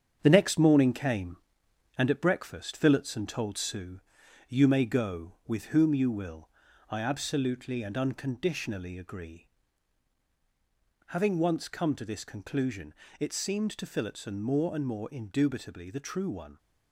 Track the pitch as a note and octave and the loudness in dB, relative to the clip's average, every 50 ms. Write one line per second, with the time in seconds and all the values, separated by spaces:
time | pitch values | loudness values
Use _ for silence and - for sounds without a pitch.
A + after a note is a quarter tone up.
0 | _ _ _ _ - D3 D#3+ G3+ G3 - - - D#3 D#3+ D3+ C#3+ C3+ B2+ A#2 - | _ _ _ _ 6 8 8 8 6 4 0 4 6 6 8 6 6 4 2 0
1 | C#3+ C#3 A#2+ G2+ F2+ F2 F2+ - _ _ _ _ _ _ _ _ _ _ _ - | -2 -2 -2 -2 -4 -8 -12 -16 _ _ _ _ _ _ _ _ _ _ _ -2
2 | B2+ B2 C#3 - - F3 F#3 - - - - E2+ - - - - - D#3 C#3 C3 | 0 0 0 2 2 0 0 0 -4 -14 -14 -12 -12 -12 -4 4 6 6 6 6
3 | - - - A2+ G#2 G2 - - A#2 G#2 G2 - - - - G#2 F2+ F2+ F#2 G2 | 2 -6 -6 -6 -6 -6 -4 -6 -6 -4 -4 -6 -6 -6 -6 -8 -10 -10 -14 -16
4 | _ _ _ _ - - - - - _ B2 B2+ C#3+ C3+ C#3 C3+ C3 G#2+ C3 B2+ | _ _ _ _ -20 -20 -20 -20 -16 _ 4 6 6 8 8 4 2 2 2 0
5 | A2+ G2+ F2+ E2+ E2 F2 - _ _ - A2+ G#2 - - - D#3 D#3+ D#3 D3 C3+ | 0 0 -4 -6 -8 -12 -16 _ _ -4 -4 -4 -4 2 4 4 6 6 4 2
6 | C3 B2 A2+ G2+ G2 F2 D#2+ D#2+ E2 _ _ _ _ _ - _ _ _ A2 A2 | 2 2 0 -2 -6 -8 -10 -12 -18 _ _ _ _ _ -20 _ _ _ -6 -4
7 | A2 B2 C#3+ - - - - C#3+ C3 B2+ B2 B2+ - - B2+ B2 A2 G2+ G2+ C3 | -2 -2 -4 -4 -4 -2 -2 0 0 0 -2 -4 -6 -6 -6 -4 -4 -4 -2 -2
8 | C3 C3+ B2+ - - C3+ B2 - - F3+ D3 - - - G#2+ F#2 F2+ F2+ F2+ F2+ | -2 -2 -2 -2 -4 -6 -4 -2 -2 -2 -2 -2 -6 -6 -6 -6 -6 -8 -10 -10
9 | F2+ - - F#2 E2+ E2 E2 E2+ _ _ _ _ _ _ _ _ _ _ _ _ | -10 -10 -10 -10 -10 -12 -14 -18 _ _ _ _ _ _ _ _ _ _ _ _
10 | _ _ _ _ _ _ _ _ _ _ _ _ _ _ _ _ _ _ _ _ | _ _ _ _ _ _ _ _ _ _ _ _ _ _ _ _ _ _ _ _
11 | _ - - F3 G3+ G#3 F#3+ D#3+ E3 F3 E3 - - - - - F3 D#3 C3+ - | _ -8 -2 0 2 2 2 4 4 2 2 0 -2 -10 -6 -2 0 0 0 -2
12 | A2+ G2 G#2+ - - - - G#2+ - - - C#3+ C3 C3 G#2+ G2+ D#2 D2+ - _ | -4 -6 -6 -8 -8 -12 -12 -12 -10 -4 -2 0 0 0 -2 -6 -12 -14 -16 _
13 | - - - - D3+ D3 - - - - G3 G#3 G#3+ G#3 - - G3 - - D#3+ | -20 -20 -6 -6 -6 -4 -4 -4 -4 -2 -2 -2 -2 -4 -4 -6 -12 -6 -4 -4
14 | A2+ G2+ - - - A2+ G2+ G2+ G#2 B2 C#3 C#3+ D#3+ F3 - D3+ C#3+ B2+ A2+ G#2 | -4 -4 -6 -8 -10 -8 -6 -4 -2 0 2 2 2 0 -2 -2 -4 -4 -4 -4
15 | G#2+ - - B2+ A2+ G2 - C#3 C#3+ C#3 C3 A#2 - G#2+ F2+ F2+ F2 F#2 G2+ C#3 | -6 -8 -8 -10 -10 -4 0 2 2 2 2 -4 -8 -12 -14 -12 -12 -8 -10 -10
16 | C#3 - - F#3 G3 F3+ A2 F2 D#2 D2 D2 _ _ _ _ _ _ _ | -8 -6 -6 -4 -4 -4 -4 -6 -10 -12 -18 _ _ _ _ _ _ _